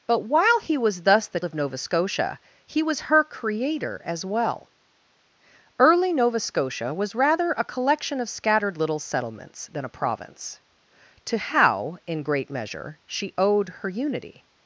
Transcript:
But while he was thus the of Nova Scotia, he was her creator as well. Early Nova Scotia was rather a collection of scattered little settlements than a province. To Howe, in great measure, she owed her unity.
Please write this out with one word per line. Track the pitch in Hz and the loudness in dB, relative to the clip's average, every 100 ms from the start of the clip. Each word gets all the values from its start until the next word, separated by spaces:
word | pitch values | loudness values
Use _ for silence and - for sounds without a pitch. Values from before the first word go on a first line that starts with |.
| - | 2
But | 233 | 0
while | 220 302 415 466 | 2 4 4 2
he | - 294 | 2 2
was | 226 180 | 2 2
thus | 170 214 - | 4 4 4
the | 175 | -4
of | 170 | -4
Nova | 156 143 135 | -2 -2 -4
Scotia, | - 170 190 - 104 - _ _ | 0 0 2 0 -2 -4 _ _
he | _ 311 | _ -2
was | 311 302 - | 0 -2 4
her | 311 | 4
creator | 302 - 220 214 269 311 139 101 | 4 -4 -4 -2 -2 -2 -4 -6
as | - 170 | -6 -6
well. | 185 214 214 - - _ _ _ _ _ _ _ _ _ _ - | -4 -2 0 -2 -10 _ _ _ _ _ _ _ _ _ _ 4
Early | 277 349 370 | 6 6 2
Nova | 311 240 226 | 2 2 2
Scotia | - - 131 - 120 | -2 -2 -2 -2 -4
was | 160 202 | -4 -4
rather | 220 277 330 349 | 0 2 2 0
a | 226 | -2
collection | - - 254 294 - 269 | -4 -2 0 0 0 -6
of | 233 | -6
scattered | - 214 214 202 160 | -4 0 2 0 -2
little | 156 151 | -2 -2
settlements | - 135 120 110 - - - | -2 -4 -4 -10 -16 -18 -12
than | 147 | -10
a | 131 | -10
province. | - 135 113 - - - - _ _ _ _ - _ - | -4 -4 -4 -8 -16 -16 -16 _ _ _ _ -20 _ -6
To | 220 | -6
Howe, | - 302 170 98 123 175 - | -2 4 4 2 -4 -8 -6
in | 160 | -6
great | 147 143 131 | -2 -2 -2
measure, | 139 107 76 - 156 | -8 -8 -10 -12 -14
she | _ - 202 - | _ -8 -6 0
owed | 196 208 190 - | 2 2 0 -6
her | 190 | -8
unity. | 190 294 185 - - _ _ | -4 -4 -4 -8 -20 _ _